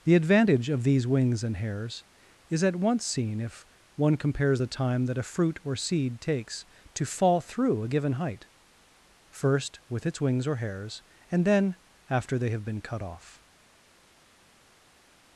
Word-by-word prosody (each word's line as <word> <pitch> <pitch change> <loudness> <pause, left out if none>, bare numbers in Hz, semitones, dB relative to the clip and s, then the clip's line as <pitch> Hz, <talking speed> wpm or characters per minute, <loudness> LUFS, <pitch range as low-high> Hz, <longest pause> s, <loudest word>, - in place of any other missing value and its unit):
The 165 +2 +7
advantage 175 - +6
of 140 -6 0
these 135 -2 +4
wings 125 -3 +2
and 115 -4 -3
hairs 110 +3 -6 0.5
is 160 +2 0
at 190 -2 +3
once 220 +5 +1
seen 110 -5 -2
if 115 -1 -9 0.3
one 150 +1 +3
compares 140 -1 +1
the 125 0 -1
time 125 0 -1
that 125 0 -3
a 130 - -1
fruit 165 +4 -1
or 140 -2 -3
seed 130 - -2
takes 140 -9 -4 0.3
to 150 - -1
fall 175 +6 +3
through 240 - 0
a 115 - -5
given 145 0 0
height, 125 - -5 0.8
first 140 0 -1
with 120 +5 -5
its 170 -2 -4
wings 130 -1 +1
or 155 -2 0
hairs, 110 -2 -8 0.3
and 175 0 +3
then 195 -2 +4 0.3
after 130 0 -1
they 120 -2 -1
have 110 -2 -5
been 110 -2 -6
cut 110 +1 -8
off. 85 -3 -15
135 Hz, 165 wpm, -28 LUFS, 115-160 Hz, 0.8 s, The